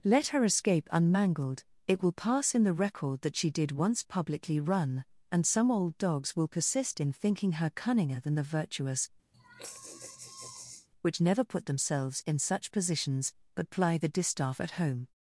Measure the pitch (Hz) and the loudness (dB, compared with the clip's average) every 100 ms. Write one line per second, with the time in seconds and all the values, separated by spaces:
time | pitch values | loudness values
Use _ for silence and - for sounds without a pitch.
0 | 196 254 - 294 220 - - 170 - 165 | 6 4 4 2 4 2 2 2 2 4
1 | 170 190 202 156 135 131 - - - 185 | 4 4 2 0 -2 -6 -12 -10 -2 2
2 | 180 - 214 269 277 247 208 165 196 - | 2 0 0 2 2 4 4 4 0 0
3 | 143 135 151 - 165 156 147 139 185 240 | -4 -2 -4 -2 -2 0 -2 0 0 0
4 | - 185 156 147 - 151 147 190 143 131 | -2 -4 -2 -4 -2 -2 2 0 0 -2
5 | - - _ 175 160 220 240 226 175 - | -8 -20 _ 0 2 4 4 2 0 0
6 | 190 147 139 - 160 170 - 262 254 - | 0 0 -2 -2 -2 0 0 0 -2 -2
7 | 143 - 208 196 196 156 160 - 240 240 | -2 0 0 0 0 0 -2 -2 0 2
8 | 151 127 147 151 143 156 151 - 135 131 | 2 -2 -2 -2 0 -2 -4 -4 -2 -2
9 | - - _ _ - - - - - - | -4 -8 _ _ -20 -18 -16 -14 -16 -16
10 | 1077 - - - - - - - _ _ | -16 -16 -18 -16 -16 -16 -16 -20 _ _
11 | 170 - 175 202 247 180 - 139 - 143 | -4 2 2 2 0 -4 -2 -2 0 -2
12 | 135 135 - 151 - 190 - 214 175 160 | -2 -4 -2 -2 0 -4 -2 -2 0 -2
13 | - 135 - - _ - 170 - 175 165 | 0 -2 -2 -8 _ -8 -6 0 2 2
14 | 160 185 175 - 131 131 - - 160 123 | 0 0 -2 -2 -2 -2 -6 -2 -2 -2
15 | 123 _ | -8 _